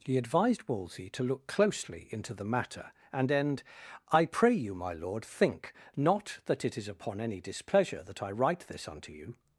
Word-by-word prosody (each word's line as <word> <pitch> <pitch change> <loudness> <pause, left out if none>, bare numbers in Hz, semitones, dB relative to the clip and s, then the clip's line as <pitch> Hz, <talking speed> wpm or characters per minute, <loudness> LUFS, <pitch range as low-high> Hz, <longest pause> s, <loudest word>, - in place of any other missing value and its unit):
He 130 -3 +1
advised 170 - +3
Wolsey 95 0 -5
to 130 - -3
look 135 +1 -2
closely 205 +4 +1
into 110 -1 -7
the 100 - -9
matter, 115 +2 -3 0.2
and 130 0 +1
end," 140 -2 +2 0.5
I 160 +1 +7
pray 235 +8 +5
you, 105 - -2
my 90 -1 -6
lord, 80 0 -6
think, - - +1 0.2
not 180 +9 +2
that - - 0
it 125 - -2
is 105 -2 -6
upon 105 +1 -7
any 110 -5 -4
displeasure 190 - +1
that 100 -1 -13
I 100 -1 -4
write 130 - +2
this - - -10
unto - - -12
you. 75 +11 -14
125 Hz, 190 wpm, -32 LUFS, 100-155 Hz, 0.5 s, I